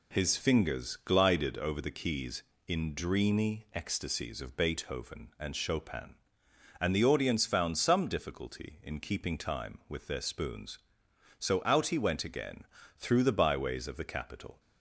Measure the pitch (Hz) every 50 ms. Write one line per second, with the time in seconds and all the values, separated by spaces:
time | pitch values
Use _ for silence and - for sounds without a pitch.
0 | _ _ - 95 95 90 - - - 135 127 120 95 78 67 64 62 - - -
1 | _ - 92 92 95 95 90 80 73 67 58 - 69 78 76 73 71 78 76 -
2 | - 87 76 69 65 62 - - - _ _ _ _ - 87 82 80 80 73 73
3 | 85 87 95 101 101 104 104 107 107 110 107 110 - _ - 87 - - - -
4 | - 67 - - 62 58 55 - 65 64 - - 85 82 82 - - - 67 62
5 | 58 - - - - - _ _ 76 73 71 - - - 82 78 - - - 58
6 | - - - _ _ _ _ _ _ _ _ _ - - - - 90 90 95 101
7 | 113 131 147 143 135 131 117 110 - - - 92 87 85 85 - - - 175 196
8 | 180 110 90 80 - - - - 64 - - - - - 76 - - - 76 76
9 | - - 101 90 - 90 80 76 - - 76 64 55 53 53 - _ _ 73 67
10 | - - 76 64 - - - - 80 65 57 52 50 - - - _ _ _ _
11 | _ _ _ _ _ - - _ - - 98 92 - 110 131 156 151 - 180 151
12 | 107 92 78 76 - - - - 52 50 - - - _ _ - - - _ _
13 | - - 120 123 127 131 107 95 85 78 71 69 67 65 64 65 65 71 65 78
14 | 82 - - 67 - - - - - - - _ _ _ _ _